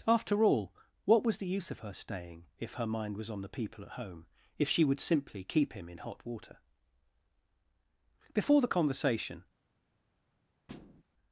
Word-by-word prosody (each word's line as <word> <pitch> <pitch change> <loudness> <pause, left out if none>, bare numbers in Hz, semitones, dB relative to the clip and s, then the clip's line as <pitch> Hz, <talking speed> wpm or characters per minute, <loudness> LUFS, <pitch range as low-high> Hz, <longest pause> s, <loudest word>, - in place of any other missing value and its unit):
After 225 -2 +4
all, 110 - +4 0.3
what 220 +1 +7
was 225 -5 +1
the 195 - -5
use 185 0 -2
of - - -7
her 105 -3 -9
staying, 85 -5 -9
if - - -8
her 115 - -2
mind 110 -2 -3
was 110 +1 -6
on 105 -3 -5
the 95 - -9
people 110 -4 -7
at - - -16
home, 90 -9 -10 0.3
if - - +2
she 165 - +5
would 140 -2 +2
simply 140 - 0
keep 145 +9 +1
him 95 -6 -10
in 85 -1 -13
hot - - -10
water? 120 -2 -9 1.8
Before 290 +7 +6
the 245 - +3
conversation 135 - +1
115 Hz, 160 wpm, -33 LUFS, -, 1.8 s, what